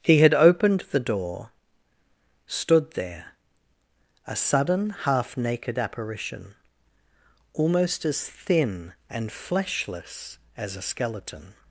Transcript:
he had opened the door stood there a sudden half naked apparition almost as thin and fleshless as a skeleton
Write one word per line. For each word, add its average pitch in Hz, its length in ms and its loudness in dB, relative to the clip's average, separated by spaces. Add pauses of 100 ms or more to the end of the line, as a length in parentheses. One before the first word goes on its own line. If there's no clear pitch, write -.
he 160 180 6
had 151 140 8
opened 180 580 6
the 143 80 0
door 101 520 -4 (960)
stood - 480 2
there 87 380 -8 (920)
a 113 80 -6
sudden 180 540 0 (140)
half 131 340 0
naked 120 420 -4
apparition 107 760 -8 (1000)
almost 175 500 0
as 151 180 -2
thin 98 720 -2 (160)
and 113 220 -6
fleshless - 1040 -8 (200)
as 101 180 -6
a 95 60 -10
skeleton 98 720 -8 (160)